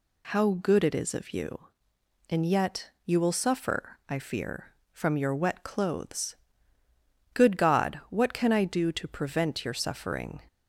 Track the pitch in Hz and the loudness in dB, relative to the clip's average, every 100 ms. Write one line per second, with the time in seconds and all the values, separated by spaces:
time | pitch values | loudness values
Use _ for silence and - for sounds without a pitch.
0 | _ _ - 202 214 185 190 202 226 - | _ _ -4 2 2 2 4 6 6 0
1 | - - - - 76 - - _ _ _ | -4 -6 -6 -6 -6 -10 -16 _ _ _
2 | _ _ - 165 165 196 185 - - _ | _ _ -4 0 2 2 0 -4 -14 _
3 | - 170 170 175 - - - - - - | 0 2 2 2 0 0 -2 -4 -4 -20
4 | - 139 - 104 - - - _ _ - | -8 -8 -6 -6 -6 -10 -14 _ _ -4
5 | 165 151 139 139 180 - - - 196 143 | -2 0 0 0 -2 -4 -8 -4 -2 -4
6 | - - - - _ _ _ _ _ _ | -8 -8 -8 -10 _ _ _ _ _ _
7 | _ _ _ - 247 180 165 139 - - | _ _ _ 4 4 6 4 4 2 -6
8 | - 190 240 - 240 220 190 175 170 - | -8 -2 0 2 2 2 2 0 0 -2
9 | - - 143 160 165 - - 123 - - | -10 -6 -4 0 0 -2 -6 -4 -6 -6
10 | - 69 60 - - _ | -6 -6 -6 -12 -18 _